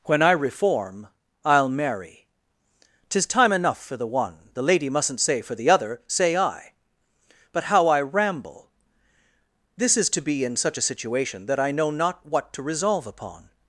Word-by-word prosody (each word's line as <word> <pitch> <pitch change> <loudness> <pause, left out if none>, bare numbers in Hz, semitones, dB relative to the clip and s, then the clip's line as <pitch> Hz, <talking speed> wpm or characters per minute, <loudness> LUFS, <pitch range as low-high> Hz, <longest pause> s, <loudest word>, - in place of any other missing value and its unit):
When 150 -1 +2
I 165 +3 +8
reform, 125 - -1 0.4
I'll 140 -3 +5
marry. 130 -9 -5 0.8
'Tis 195 -3 +2
time 245 +2 +4
enough 185 -3 0
for 130 - -10
the 120 - -5
one, 110 -10 -5
the 125 - -5
lady 170 -3 +2
mustn't 140 -2 -1
say - - +2
for - - -10
the - - -1
other, 120 - +3
say 175 -2 +2
I! 190 +1 -2 0.8
But - - -3
how 170 - +4
I 150 -3 +4
ramble! 200 +8 -3 1.1
This 245 -1 +4
is 210 - +3
to 175 - +1
be 145 -3 -2
in 120 -1 -4
such - - -1
a - - -7
situation, 115 -5 -3
that 135 +2 -1
I 140 +1 0
know 155 +1 0
not 170 +3 -3
what 155 +1 -3
to 140 - -9
resolve 170 +5 -2
upon. - - -15
150 Hz, 175 wpm, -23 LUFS, 130-180 Hz, 1.1 s, I